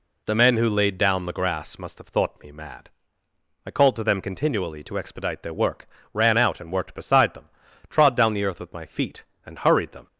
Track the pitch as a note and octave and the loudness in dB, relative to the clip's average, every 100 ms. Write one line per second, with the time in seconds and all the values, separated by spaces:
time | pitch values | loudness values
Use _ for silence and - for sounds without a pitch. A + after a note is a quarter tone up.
0 | _ _ - A2 B2 A#2 A#2 G#2 G2+ F#2 | _ _ -4 4 4 4 2 2 0 2
1 | G2 F#2+ F2+ F2 F#2 D#2 - - F2 - | 0 0 -4 -4 -2 -4 -8 -10 -10 -12
2 | - A2 F#2 _ D2+ D2 D2+ B1 - _ | -4 -2 -2 _ -18 -14 -14 -14 -20 _
3 | _ _ _ _ _ _ - - C#3 A#2 | _ _ _ _ _ _ -10 2 2 4
4 | G#2+ G2 F#2+ F#2 D3+ A2+ F2 D#2 - G2 | -2 -2 -4 -4 -2 -2 -4 -8 -8 -8
5 | - - F2+ D#2+ E2 E2 G#2+ - - - | -8 -8 -6 -6 -8 -2 -2 -2 -20 -20
6 | _ G#2 A2+ A2 A2+ - E2 F#2 - - | _ 0 2 4 2 0 -4 -4 -4 -8
7 | - C3+ B2 - - _ _ _ - - | 2 4 4 -2 -20 _ _ _ -4 4
8 | D3 B2 A2+ G#2 G2+ F2+ F#2 F2 D#2+ - | 4 4 2 2 -2 -4 -10 -10 -8 -4
9 | - - _ _ - - D#3 D3 D#2+ C#2 | -4 -6 _ _ -16 -6 0 0 0 -12
10 | - | -20